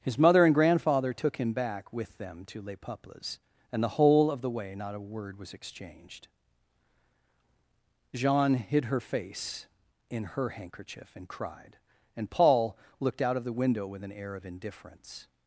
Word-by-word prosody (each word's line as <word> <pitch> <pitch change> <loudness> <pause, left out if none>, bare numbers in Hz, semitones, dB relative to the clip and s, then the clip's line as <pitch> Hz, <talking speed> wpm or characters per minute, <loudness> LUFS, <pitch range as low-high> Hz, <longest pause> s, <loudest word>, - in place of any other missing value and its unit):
His 130 -2 -4
mother 170 +3 +9
and 160 - +7
grandfather 155 -4 +3
took 145 +4 -2
him 115 -3 -2
back 110 -5 -5
with 115 -4 -8
them 90 -3 -12
to 110 +2 -12
Les 100 0 -10
Peuples - - -11 0.3
and 115 -2 -2
the 115 - 0
whole 150 0 +6
of 140 -5 -4
the 130 - -3
way 105 -5 -7
not 100 +1 -9
a 105 - -9
word 100 -1 -11
was 95 -3 -14
exchanged. - - -15 1.9
Jeanne 140 +1 +3
hid 125 +4 0
her 130 +1 -1
face - - -7 0.4
in 115 -2 -6
her 85 - -4
handkerchief - - -14
and - - -16
cried, - - -11 0.4
and 105 -3 -7
Paul 120 - +4 0.2
looked 130 -2 -2
out 125 +1 +1
of 125 - -4
the 125 - -5
window 120 -4 0
with 100 0 -12
an 100 0 -10
air 100 -1 -10
of 95 0 -12
indifference. 90 +1 -14
115 Hz, 170 wpm, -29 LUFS, 100-135 Hz, 1.9 s, mother